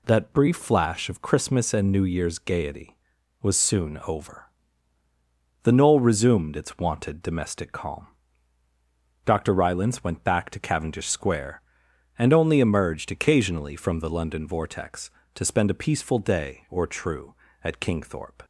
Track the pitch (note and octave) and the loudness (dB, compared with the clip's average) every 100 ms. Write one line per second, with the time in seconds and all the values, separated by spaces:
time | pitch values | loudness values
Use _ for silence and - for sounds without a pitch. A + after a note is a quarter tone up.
0 | - A2 - D3 C#3+ E3+ - G#2+ D#2 E2+ | 2 0 2 2 2 0 0 2 2 -4
1 | - F#2 - C3+ - C3 A2+ G#2+ G2 G2 | -8 -10 0 0 2 0 0 0 2 2
2 | F#2+ F2+ F2 E2 - F2 D2 C#2 C#2 _ | 2 0 -2 -4 -4 -2 -2 -8 -16 _
3 | _ _ _ _ G2+ - - G#2 D#2+ D2+ | _ _ _ _ 0 2 2 0 -2 -8
4 | - D#2 D2 - - _ _ _ _ _ | -8 -8 -10 -20 -20 _ _ _ _ _
5 | _ _ _ _ _ _ - B2+ D3 D3 | _ _ _ _ _ _ 4 6 8 6
6 | A#2+ G#2 A#2+ A2 D#2 D2+ - - F2 D2 | 6 4 4 4 0 -8 -12 -4 -4 -4
7 | - D2+ - E2 C#2+ - D2 - C#2+ - | -8 -8 -6 -6 -6 -10 -10 -10 -10 -12
8 | - _ _ _ _ _ _ _ _ _ | -16 _ _ _ _ _ _ _ _ _
9 | _ _ - G#2 - F#2 F2 F2+ G#2+ B2+ | _ _ 2 2 4 2 2 2 -2 -2
10 | F2+ E2 - F2 - - - E2 D#2 D#2+ | -6 -4 -2 -2 -4 -14 -4 -2 -2 -8
11 | - - G2+ D#2 C2+ - _ _ _ _ | -8 -4 -2 -2 -6 -14 _ _ _ _
12 | _ - A#2+ D#3+ D#3+ D3 A#2 G2+ F2+ D#2 | _ 0 4 4 4 4 4 4 2 -2
13 | - - - D3+ F#2 E2 C#2+ D2 - E2 | -8 -2 2 4 2 -4 -8 -6 -4 -2
14 | D#2 E2 D#2+ D#2 D#2 E2 D#2 - D2+ - | -2 -4 -4 -6 -6 -6 -6 -10 -14 -14
15 | - _ _ - - - G2+ G2 - D3 | -18 _ _ -6 -2 2 2 0 -2 -2
16 | - B2 G2+ F2+ C#2 - _ F2+ D#2+ - | 0 -2 0 -2 -2 -12 _ -4 -4 -4
17 | F2+ D2 C#2 _ _ _ E2 - - E2 | -8 -8 -12 _ _ _ -8 -4 -4 -4
18 | - B1+ - _ | -6 -12 -14 _